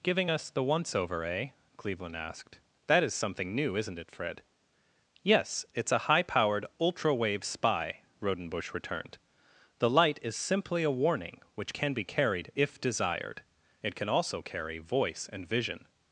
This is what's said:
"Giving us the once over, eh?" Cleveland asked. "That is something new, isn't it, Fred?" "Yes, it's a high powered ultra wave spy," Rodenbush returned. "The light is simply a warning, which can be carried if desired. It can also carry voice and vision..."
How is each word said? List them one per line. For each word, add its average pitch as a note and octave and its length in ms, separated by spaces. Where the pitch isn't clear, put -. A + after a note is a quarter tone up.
"Giving F3+ 280
us D#3+ 180
the - 140
once D#3 320
over, E2+ 300
eh?" F#2+ 260
Cleveland F2+ 400
asked. D#2+ 420
"That E3 180
is A#2 80
something G2 420
new, B2 220
isn't G2+ 220
it, E2 120
Fred?" F2 300
"Yes, - 520
it's - 180
a A#2 160
high D#3 140
powered G#2 420
ultra D#3+ 340
wave G#2+ 300
spy," E2+ 540
Rodenbush F2 540
returned. - 460
"The A#2 120
light D3+ 320
is A2+ 140
simply F3+ 480
a D3+ 60
warning, C3 520
which - 200
can C#3+ 220
be A2+ 100
carried G#2 500
if C#3 260
desired. F#2+ 640
It G#2 140
can G2+ 120
also A#2+ 320
carry D#2+ 380
voice F2 540
and F#2+ 160
vision..." A2 400